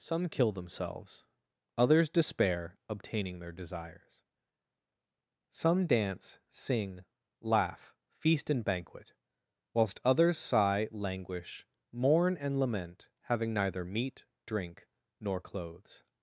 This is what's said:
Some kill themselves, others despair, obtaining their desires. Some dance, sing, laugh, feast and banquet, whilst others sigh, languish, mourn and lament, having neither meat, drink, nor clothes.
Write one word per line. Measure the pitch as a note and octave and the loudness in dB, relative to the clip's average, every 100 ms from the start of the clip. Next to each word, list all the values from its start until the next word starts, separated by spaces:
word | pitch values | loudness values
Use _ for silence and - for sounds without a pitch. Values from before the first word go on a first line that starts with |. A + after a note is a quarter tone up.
Some | - E3+ F3 | -2 -2 -2
kill | - A#2 | 2 2
themselves, | F#2+ F2+ - G2+ F#2 F#2+ - _ _ _ _ _ - | 2 -10 -6 -6 -6 -12 -20 _ _ _ _ _ 2
others | B2 D#3 D#3+ | 6 6 6
despair, | E3+ - - G2 F2 E2+ - - | 2 0 2 2 2 -6 -14 -8
obtaining | G#2 - A2 F#2+ F2+ | -8 -4 -4 -4 -6
their | E2+ | -10
desires. | E2+ E2+ E2+ E2 D#2+ _ _ _ _ _ _ _ _ _ _ _ _ _ _ _ | -10 -8 -8 -8 -14 _ _ _ _ _ _ _ _ _ _ _ _ _ _ _
Some | - E3 F3+ | 0 2 2
dance, | F3 A#2 G2+ F#2+ - - _ | 4 2 2 -4 -12 -18 _
sing, | - - A#2+ G2 F#2 F#2 _ _ _ | -12 -2 -2 -2 -8 -18 _ _ _
laugh, | A2 A2 F2 E2+ - _ _ | 0 2 2 -6 -20 _ _
feast | _ D#3+ D#3+ - | _ 0 0 0
and | C3+ | -2
banquet, | G#2+ F#2 F2 - - _ _ _ _ _ _ | 0 -2 -6 -18 -20 _ _ _ _ _ _
whilst | A#2 A2 - | 2 2 2
others | B2+ C3 E3+ E3 | 2 4 4 2
sigh, | - A#2 G2+ G2+ G#2+ | 2 4 4 2 -2
languish, | G#2+ G2 F#2+ F2+ F2+ F2 - _ _ _ | -2 -4 -4 -4 -8 -8 -16 _ _ _
mourn | A#2+ C3 D#3+ F3 | -2 2 4 2
and | F3+ C#3+ C#3 | -2 -2 0
lament, | C3 G#2 F2 F2+ - _ | 0 -2 -6 -12 -20 _
having | - A#2 A2+ | -4 -2 0
neither | G#2+ G2 F2+ | 0 0 -2
meat, | F2+ G#2 C3 - _ _ - | -4 -4 -4 -8 _ _ -6
drink, | G#2+ F2 E2+ _ _ _ _ | -4 -4 -10 _ _ _ _
nor | G#2 F#2 | -4 -4
clothes. | - G2 E2+ E2+ _ - _ _ | -4 -8 -8 -12 _ -20 _ _